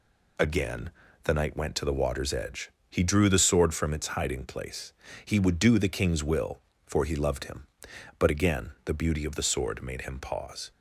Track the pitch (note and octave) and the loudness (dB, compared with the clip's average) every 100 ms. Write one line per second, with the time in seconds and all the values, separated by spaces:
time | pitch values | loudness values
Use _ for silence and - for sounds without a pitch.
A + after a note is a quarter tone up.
0 | _ _ _ - D#2+ D2+ B1 A#1 A#1 _ | _ _ _ 0 0 2 -2 -6 -10 _
1 | - _ - D2+ D2 C#2+ D#2 - C#2+ C2+ | -20 _ 0 2 0 -2 -4 -2 -2 0
2 | B1+ C2 C2+ C2+ G1+ - - _ _ - | 0 0 -2 -4 -6 -10 -14 _ _ 0
3 | F2 G2+ G2+ F#2 - F2+ E2+ - D2+ D2+ | 2 4 6 6 4 6 4 2 -4 -2
4 | - - C#2+ B1+ C2 - G1+ - - _ | -4 -4 -4 -4 -8 -10 -10 -12 -14 _
5 | - - - G#2+ F#2 E2+ A#2 A2 G2 - | -20 -20 -2 2 4 6 6 6 2 2
6 | F#2 D#2+ D2 D#2 G1+ - _ _ _ D#2 | 0 2 0 0 -2 -8 _ _ _ 0
7 | C#2+ D2+ D2 C#2 - - - _ - - | 0 0 0 -2 -8 -14 -18 _ -20 -18
8 | - _ E2 D2 F2+ C#2 A1+ - - D2 | -20 _ 2 4 0 0 -6 -10 -6 -2
9 | D#2+ D2+ D2 - - - A#1 G#1+ B1+ B1+ | 0 0 -4 -4 -2 -2 -4 -6 -8 -10
10 | - C2 - - - - - _ | -10 -12 -8 -8 -8 -14 -14 _